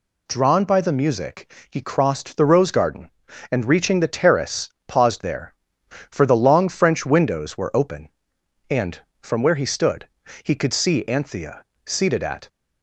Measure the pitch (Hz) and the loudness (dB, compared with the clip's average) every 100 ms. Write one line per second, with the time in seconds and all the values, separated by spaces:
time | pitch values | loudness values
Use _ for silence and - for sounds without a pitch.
0 | _ _ - 123 131 175 202 190 180 135 | _ _ -12 0 2 2 2 0 2 0
1 | 151 107 71 - - - - 139 - - | -2 -2 -8 -12 -20 -20 -12 -12 -4 0
2 | 135 139 - - 147 170 185 120 85 71 | 0 0 -8 0 4 4 4 0 0 -4
3 | 82 _ _ - - 127 113 175 175 185 | -20 _ _ -20 -4 -2 2 0 2 0
4 | 160 - 180 101 73 - - _ - 131 | -2 2 4 4 -2 -8 -10 _ -4 2
5 | 120 110 90 69 80 _ _ _ _ - | 2 0 -8 -8 -12 _ _ _ _ -20
6 | - - 135 117 127 156 185 - 170 160 | -16 0 4 6 6 4 2 2 2 2
7 | 127 156 143 82 76 - 95 - 143 73 | 2 2 2 -2 -8 -8 -2 -2 -2 -8
8 | 76 _ _ _ _ _ _ 135 92 - | -16 _ _ _ _ _ _ -4 -4 -8
9 | _ _ - 117 139 156 131 - 120 85 | _ _ -6 0 0 0 -4 -2 -2 -2
10 | - _ - - - 143 135 - 190 147 | -14 _ -20 -12 -4 -2 -2 -2 -2 -2
11 | - 131 139 - 156 - _ _ - - | -2 -6 -4 -10 -10 -14 _ _ -12 -4
12 | 190 113 76 71 - _ _ _ | -2 -2 -4 -10 -14 _ _ _